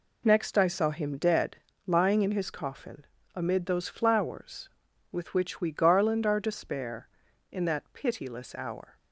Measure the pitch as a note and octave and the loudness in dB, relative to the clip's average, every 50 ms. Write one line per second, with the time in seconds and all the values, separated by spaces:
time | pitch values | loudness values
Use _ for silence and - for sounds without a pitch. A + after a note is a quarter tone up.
0 | _ _ _ _ - A3 G#3+ G#3+ - - - G#3+ F#3 F3 - - E3+ D3+ D3 D#3 | _ _ _ _ 4 4 4 4 2 0 2 2 2 2 2 0 0 0 0 -2
1 | D3+ D3 C#3+ C#3 - F3 E3+ C3+ A2+ - - _ _ _ _ _ _ - E3+ E3+ | -4 -4 -4 2 2 4 4 4 2 -2 -6 _ _ _ _ _ _ 0 2 4
2 | F3+ F#3+ G#3 G#3+ G3+ G3 G#3 G#3 F#3 - - - D#3+ C3+ C3+ - - - A2 C3+ | 4 4 4 2 2 2 0 -2 -4 -6 -8 -6 -6 -8 -8 -8 -14 -14 -14 -16
3 | C#3 _ _ _ _ _ _ F3+ E3+ E3+ F#3 F#3 F3 - F3+ F3+ F3 - - - | -18 _ _ _ _ _ _ -4 -2 0 0 0 0 0 -2 -2 -4 -8 -6 0
4 | A3+ A3+ A3+ G#3+ F3 C3 G#2 - - - - - - - _ _ _ _ _ _ | 2 2 4 2 0 -2 -6 -10 -14 -16 -16 -16 -18 -18 _ _ _ _ _ _
5 | _ _ - F3 E3+ - - F#3 F#3 F3+ - - F3+ D#3+ D3+ - D#3+ E3 F3+ G3 | _ _ -8 -6 -6 -2 -2 -2 0 0 -4 -4 -4 -4 0 4 6 6 6 6
6 | G#3 A3 A3 A3+ A3 G#3+ G#3 G#3 G3 A3 G#3 - - - C#3+ C#3 C3 A#2 A#2 A2+ | 4 2 0 0 0 0 0 0 -2 -4 -6 -6 -8 -6 -6 -4 -4 -6 -6 -8
7 | - _ _ _ _ _ _ _ _ _ - F#3+ F3+ E3 D#3 D3 _ _ _ - | -10 _ _ _ _ _ _ _ _ _ -4 -2 0 0 -2 -2 _ _ _ -2
8 | - C4 A#3 - C3+ B2+ A#2+ A#2+ B2+ - - - C3 B2 A2+ A2+ - - - _ | -2 -2 -2 -2 -6 -8 -8 -8 -10 -10 -10 -8 -6 -6 -8 -8 -12 -18 -20 _
9 | _ _ | _ _